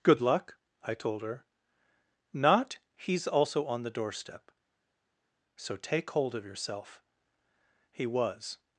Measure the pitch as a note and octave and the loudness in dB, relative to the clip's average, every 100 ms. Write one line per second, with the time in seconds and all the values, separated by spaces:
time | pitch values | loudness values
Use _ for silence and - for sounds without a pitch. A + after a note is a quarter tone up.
0 | - D3 A#2+ E3 - - _ _ - A2+ | 8 6 6 0 -2 -20 _ _ -8 -4
1 | A#2 G#2+ A2 B2+ _ _ _ _ _ _ | -4 -4 -8 -10 _ _ _ _ _ _
2 | _ _ _ C#3+ C#3+ G#3 C4+ - _ _ | _ _ _ 2 6 6 2 -12 _ _
3 | - F3+ - D#3 D3 D3+ D3 A#2+ A#2 A#2 | -2 -2 2 2 2 0 -2 -4 -4 -4
4 | G#2+ - - - _ _ _ _ _ _ | -6 -6 -14 -16 _ _ _ _ _ _
5 | _ _ _ _ _ - - G2 - D#3 | _ _ _ _ _ -16 -10 -10 -2 -4
6 | D#3+ D3+ C3 A#2 G2+ F#2+ - G2+ - - | 0 -2 -2 -4 -10 -10 -8 -8 -12 -20
7 | _ _ _ _ _ _ _ _ _ - | _ _ _ _ _ _ _ _ _ -6
8 | B2 B2 A2+ F2+ - - _ | -2 0 0 -2 -14 -16 _